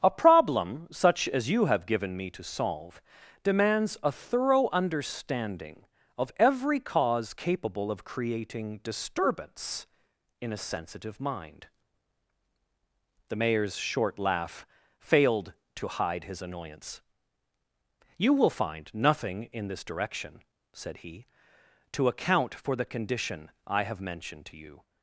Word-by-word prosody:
A -, -, +9 dB
problem 330 Hz, -, +6 dB
such 175 Hz, -2 st, +4 dB
as 130 Hz, -1 st, -1 dB
you 220 Hz, +3 st, +4 dB
have -, -, +2 dB
given 100 Hz, -5 st, -2 dB
me 95 Hz, -1 st, -7 dB
to -, -, -14 dB
solve 85 Hz, +3 st, -5 dB, 0.4 s
demands 205 Hz, +2 st, +3 dB
a 145 Hz, -, +2 dB
thorough 255 Hz, -, +3 dB
understanding 135 Hz, -, -3 dB, 0.3 s
of 125 Hz, +1 st, -2 dB
every 270 Hz, +5 st, +4 dB
cause 120 Hz, -, 0 dB
capable 110 Hz, -, -3 dB
of 105 Hz, -, -7 dB
creating 115 Hz, -3 st, -5 dB
disturbance 115 Hz, -2 st, -3 dB, 0.5 s
in 120 Hz, -3 st, -5 dB
a -, -, -5 dB
sensitive 100 Hz, +4 st, -8 dB
mind." 130 Hz, -, -7 dB, 1.6 s
The -, -, -6 dB
mayor's 110 Hz, -3 st, +1 dB
short -, -, -1 dB
laugh 85 Hz, -4 st, -2 dB, 0.3 s
failed 115 Hz, -, +4 dB, 0.2 s
to -, -, -6 dB
hide 85 Hz, -1 st, -3 dB
his 95 Hz, -1 st, -10 dB
annoyance. 85 Hz, -5 st, -11 dB, 1.2 s
"You 235 Hz, +11 st, +5 dB
will 275 Hz, -3 st, +6 dB
find 80 Hz, -5 st, -5 dB
nothing 115 Hz, -4 st, +1 dB
in 110 Hz, -3 st, -7 dB
this 95 Hz, -1 st, -7 dB
direction," -, -, -6 dB, 0.3 s
said -, -, -10 dB
he, 85 Hz, +7 st, -15 dB, 0.7 s
"to -, -, +1 dB
account -, -, +2 dB
for 135 Hz, -2 st, -3 dB
the 125 Hz, -, -3 dB
condition 110 Hz, -9 st, -4 dB, 0.2 s
I 100 Hz, +1 st, +1 dB
have 110 Hz, 0 st, -7 dB
mentioned 85 Hz, -5 st, -9 dB
to -, -, -15 dB
you. 75 Hz, -2 st, -19 dB
110 Hz, 125 wpm, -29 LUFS, 95-155 Hz, 1.6 s, A